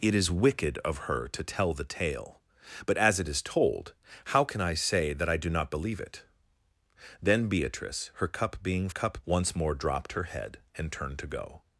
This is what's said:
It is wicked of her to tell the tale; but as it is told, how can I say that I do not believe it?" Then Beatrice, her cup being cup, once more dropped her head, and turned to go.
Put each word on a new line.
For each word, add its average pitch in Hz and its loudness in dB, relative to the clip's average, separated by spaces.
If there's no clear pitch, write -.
It 107 4
is 90 4
wicked 87 2
of 76 -2
her 62 -2
to - -8
tell 90 0
the 73 -4
tale; 71 -4
but - 4
as 107 6
it 87 0
is 71 -2
told, 64 2
how 143 4
can 107 -4
I 87 2
say 78 2
that 78 -2
I 85 2
do 80 -2
not 82 0
believe 107 -4
it?" - -12
Then 110 4
Beatrice, - -2
her 92 -2
cup - -4
being 92 0
cup, - -4
once 87 2
more 78 0
dropped 69 -2
her 90 -2
head, 55 -8
and 78 -4
turned 69 -8
to - -10
go. 57 -10